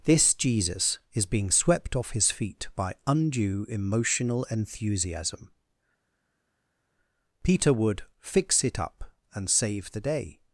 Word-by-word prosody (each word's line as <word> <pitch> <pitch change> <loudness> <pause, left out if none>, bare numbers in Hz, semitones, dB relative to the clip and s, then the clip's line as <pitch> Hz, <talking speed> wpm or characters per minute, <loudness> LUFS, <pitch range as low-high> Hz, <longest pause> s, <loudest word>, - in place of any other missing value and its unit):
This 155 0 +7
Jesus 100 -8 +1 0.2
is 110 -5 0
being 100 -1 -2
swept 170 - +4
off 125 -2 -4
His 105 -5 +4
feet - - -8
by 95 -1 -5
undue 120 -9 0
emotional 115 +4 -1
enthusiasm. 100 -6 -4 1.9
Peter 175 -6 +4
would 110 -3 -1 0.2
fix - - +2
it - - -3
up - - -9 0.2
and 95 -3 -5
save 100 - +2
the 110 - -9
day. 145 +1 -5
110 Hz, 120 wpm, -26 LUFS, 100-130 Hz, 1.9 s, This